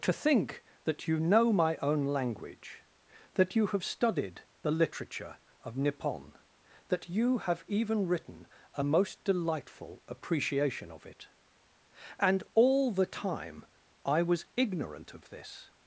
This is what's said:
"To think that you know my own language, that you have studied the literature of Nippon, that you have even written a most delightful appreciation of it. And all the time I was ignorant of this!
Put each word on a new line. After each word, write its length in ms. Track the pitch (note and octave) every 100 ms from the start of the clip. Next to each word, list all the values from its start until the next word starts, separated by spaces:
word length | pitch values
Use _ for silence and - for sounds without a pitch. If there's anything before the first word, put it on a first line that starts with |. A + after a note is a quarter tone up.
"To 120 | -
think 500 | - D4+ C4 B2+ - - -
that 220 | - D3+ -
you 120 | D#3+
know 340 | D#3+ G#3+ A#3
my 220 | G3+ D#3+ E3
own 280 | C#3+ D3+
language, 800 | C#3 C#3+ B2 F#2+ D2+ - - - _ _ _ - -
that 220 | - F#3
you 120 | A3 G#3
have 180 | G3
studied 600 | - - A#3 D#3+ G2 F2+ - _
the 80 | D3+
literature 680 | D#3+ D#3+ - - - E2 - _ _
of 100 | B2
Nippon, 640 | A#2+ C#3 C#3 D3 E2 C#2 - _ _ _ - _
that 220 | F3 -
you 300 | F#3 B3 B3+
have 260 | - E3+ -
even 400 | G#3 G#3+ A3 F3+
written 400 | F3 - E2 E2+ - -
a 100 | -
most 400 | C#3+ D#3+ G3+ -
delightful 800 | - F3+ E3 D#3 - - D#2+ - -
appreciation 840 | - - D#3+ - C#3 C#3+ - E2
of 120 | E2
it. 260 | F#2+ - - _ _ _ _ _ _ - - -
And 240 | F#3+ F#3+ -
all 380 | - B3+ C4+ C4+
the 160 | F#3 F#3
time 580 | - G3 B2 D#2+ D#2 - _ _ _ -
I 160 | D#3
was 240 | F3 E3+ - -
ignorant 580 | B3 F3+ F2 D2+ E2
of 160 | E2 -
this! 420 | D2+ - - - _